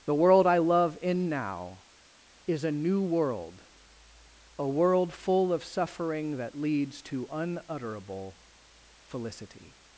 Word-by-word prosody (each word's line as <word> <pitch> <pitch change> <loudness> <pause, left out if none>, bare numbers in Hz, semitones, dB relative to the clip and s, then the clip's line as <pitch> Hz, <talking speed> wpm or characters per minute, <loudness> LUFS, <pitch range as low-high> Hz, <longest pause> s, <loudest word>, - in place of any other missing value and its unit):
The 145 - +1
world 185 +4 +8
I 175 0 +6
love 170 -1 +4
in 180 0 0
now 95 - -6 0.6
is 165 -3 -1
a 160 - 0
new 170 +7 0
world; 130 - -2 0.9
a 140 - -3
world 175 +5 +3
full 185 0 +1
of 170 - 0
suffering 160 -4 -4
that 125 +2 -8
leads 145 -1 -2
to 130 -3 -7
unutterable 115 - -8 0.6
felicity. 115 -4 -13
155 Hz, 120 wpm, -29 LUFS, 130-175 Hz, 0.9 s, world